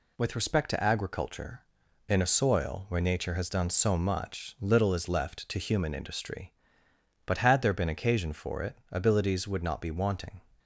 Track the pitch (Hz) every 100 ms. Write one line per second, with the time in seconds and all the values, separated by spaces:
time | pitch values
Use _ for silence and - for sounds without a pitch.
0 | _ - 117 117 - 156 - - 104 113
1 | 98 - 69 - 67 - _ _ _ _
2 | - 98 90 - 139 98 67 90 95 87
3 | 90 90 - 87 87 92 87 - 110 87
4 | 90 95 58 - - - 101 113 104 87
5 | 85 85 71 - - 98 - 107 80 69
6 | - - - - 92 _ _ _ _ _
7 | _ _ - - 123 135 113 95 82 78
8 | 120 117 82 73 - 69 85 - _ -
9 | 107 104 98 92 101 95 85 73 82 80
10 | 98 95 - 87 _ _